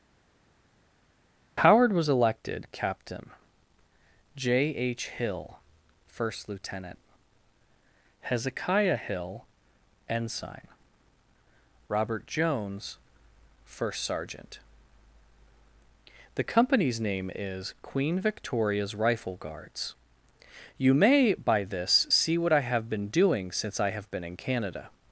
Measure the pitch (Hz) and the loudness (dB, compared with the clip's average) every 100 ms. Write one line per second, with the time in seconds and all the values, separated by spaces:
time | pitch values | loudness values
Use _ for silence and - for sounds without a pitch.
0 | _ _ _ _ _ _ _ _ _ _ | _ _ _ _ _ _ _ _ _ _
1 | _ _ _ _ _ - 165 220 240 185 | _ _ _ _ _ 4 8 8 6 4
2 | 151 131 113 - - 92 - - 101 95 | 2 4 4 2 -6 -8 -10 -6 -4 -4
3 | - 92 - - _ _ _ _ _ _ | -10 -12 -12 -20 _ _ _ _ _ _
4 | _ _ _ 135 127 127 147 95 123 120 | _ _ _ -4 0 2 2 0 -4 -4
5 | - - 117 90 - - _ _ _ _ | -8 -4 -4 -4 -8 -18 _ _ _ _
6 | _ - 113 - - 98 - 95 90 - | _ -6 -4 -4 -10 -10 -8 -10 -10 -16
7 | _ _ _ _ _ _ _ _ _ _ | _ _ _ _ _ _ _ _ _ _
8 | _ _ - 123 131 - - 196 202 123 | _ _ -4 -2 -2 -4 0 2 2 0
9 | - 92 90 110 - _ _ _ _ _ | -2 -6 -4 -10 -16 _ _ _ _ _
10 | - 117 113 - - - - - _ _ | -4 -4 -2 -8 -10 -14 -20 -20 _ _
11 | _ _ _ _ _ _ _ _ _ 107 | _ _ _ _ _ _ _ _ _ -2
12 | 110 110 - - 165 131 101 98 - - | 0 -4 -4 -2 0 0 -4 -8 -10 -16
13 | _ - - - - _ - - 113 - | _ -20 -20 -20 -20 _ -20 -4 -4 -4
14 | - 87 85 - - - - - _ - | -4 -4 -4 -12 -16 -20 -20 -20 _ -20
15 | - - _ _ - _ _ _ - _ | -20 -20 _ _ -20 _ _ _ -20 _
16 | - - - - - - 254 254 143 113 | -20 -20 -10 -4 0 2 4 4 4 2
17 | 110 95 92 - 98 95 95 - - 135 | 0 0 -2 -4 -4 -6 -8 -12 -6 -2
18 | 143 180 208 - - 117 107 101 101 104 | 0 0 -2 -4 -4 0 2 0 -2 0
19 | 113 117 - 90 85 76 - - - - | 0 0 -4 -8 -10 -12 -14 -12 -12 -12
20 | _ _ _ _ - - - - 131 139 | _ _ _ _ -20 -20 -20 2 4 6
21 | 208 285 247 180 - 107 98 95 90 - | 6 6 4 2 2 0 0 -4 0 0
22 | 151 - - 170 170 151 123 120 113 107 | 2 0 2 0 4 2 2 -2 0 -4
23 | 104 156 196 120 92 - 107 - 101 104 | 0 2 4 2 -2 -6 -6 -2 -2 -2
24 | 101 95 85 90 - 127 101 82 - _ | -8 -8 -6 -8 -2 -2 -2 -6 -14 _
25 | _ | _